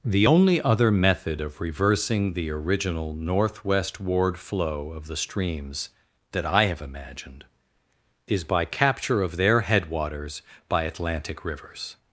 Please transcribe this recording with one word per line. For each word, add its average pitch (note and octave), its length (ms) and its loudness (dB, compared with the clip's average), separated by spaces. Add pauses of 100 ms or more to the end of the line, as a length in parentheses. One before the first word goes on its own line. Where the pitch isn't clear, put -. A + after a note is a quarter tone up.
The G2+ 220 4
only F3 380 6
other A2+ 320 4
method F2+ 480 2
of D2+ 180 -6
reversing G2 720 0
the E2 180 -4
original E2 600 -2
northwest F#2+ 880 -2
ward F#2 380 2
flow D#2+ 560 -4
of D#2 140 -10
the D#2 100 -8
streams D#2 720 -6 (420)
that F2 140 -2
I F#2+ 200 2
have F2 160 -4
imagined C#2 600 -14 (840)
is F#2+ 200 0
by F2 180 2
capture B2+ 580 0
of E2+ 140 -2
their G#2 260 4
headwaters D#2 800 -2 (280)
by E2+ 140 0
Atlantic E2 600 -4
rivers. - 540 -12 (160)